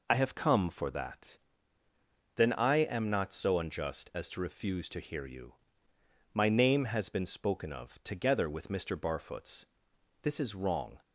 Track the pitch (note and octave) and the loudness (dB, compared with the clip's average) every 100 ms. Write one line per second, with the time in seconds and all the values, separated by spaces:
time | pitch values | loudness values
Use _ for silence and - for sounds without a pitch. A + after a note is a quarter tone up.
0 | - B2+ C3+ - D#3 A#2+ F2 - C#2 C#2 | 0 2 2 0 4 4 4 -2 -4 -4
1 | B1+ - - - _ _ _ _ _ _ | -8 -10 -16 -18 _ _ _ _ _ _
2 | _ _ _ - A#2 - B2 D3 D#3 A#2+ | _ _ _ 2 2 4 2 4 2 0
3 | A2 G#2 G2 - G2 F2+ D#2+ - D2 - | 0 0 0 0 2 2 0 -4 -4 -6
4 | - F2 - - F2 - G#2 F#2 - F2 | -8 -8 -6 -4 -6 -4 -4 -2 -4 -8
5 | - D#2 C2+ B1+ A#1+ _ _ _ _ _ | -6 -8 -8 -12 -14 _ _ _ _ _
6 | _ _ _ G#2+ G#2+ A2 B2+ C#3+ A#2 A2+ | _ _ _ 2 4 6 6 4 2 -2
7 | - G2 F2+ - G2+ F#2+ D#2 C2+ B1 - | -2 -2 -2 -2 -2 -2 -4 -8 -10 -10
8 | - F#2 B2 B2 E2 D2+ - G2 - E2+ | -8 -2 0 2 0 -4 -4 -4 -4 -2
9 | E2+ D#2+ - G1+ - - - _ _ _ | -2 -2 -6 -12 -10 -14 -14 _ _ _
10 | _ _ D3 C#3+ B2 G2 F#2+ E2 A#1 A1 | _ _ -2 -2 -4 0 0 0 -4 -14
11 | _ | _